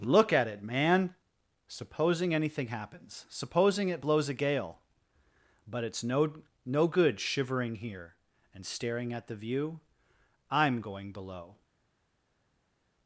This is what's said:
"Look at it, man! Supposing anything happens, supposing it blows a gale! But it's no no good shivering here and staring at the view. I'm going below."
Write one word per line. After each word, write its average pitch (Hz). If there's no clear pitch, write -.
"Look 170
at 127
it, 104
man! 165
Supposing 170
anything 151
happens, 107
supposing 185
it 165
blows 143
a 139
gale! 127
But 117
it's 113
no 151
no 143
good 156
shivering 123
here 95
and 95
staring 120
at 117
the 113
view. 139
I'm 135
going 98
below." 95